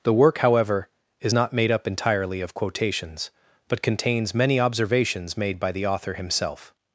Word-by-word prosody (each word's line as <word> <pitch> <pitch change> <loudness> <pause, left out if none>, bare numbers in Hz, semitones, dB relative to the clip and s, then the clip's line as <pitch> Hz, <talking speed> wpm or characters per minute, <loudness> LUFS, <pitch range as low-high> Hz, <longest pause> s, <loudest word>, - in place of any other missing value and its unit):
The 115 - +3
work, 150 +7 +6
however, 115 -6 +3 0.3
is 110 - +1
not 120 +2 +2
made 115 -1 +3
up 110 - 0
entirely 95 -1 -1
of 90 0 -7
quotations, 95 -6 -4 0.4
but - - -2
contains 115 0 0
many 130 +2 +3
observations 115 -7 0
made 100 -4 -3
by 95 - -1
the 95 +2 -4
author 95 -1 -3
himself. 90 -3 -3
105 Hz, 165 wpm, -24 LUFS, 95-120 Hz, 0.4 s, work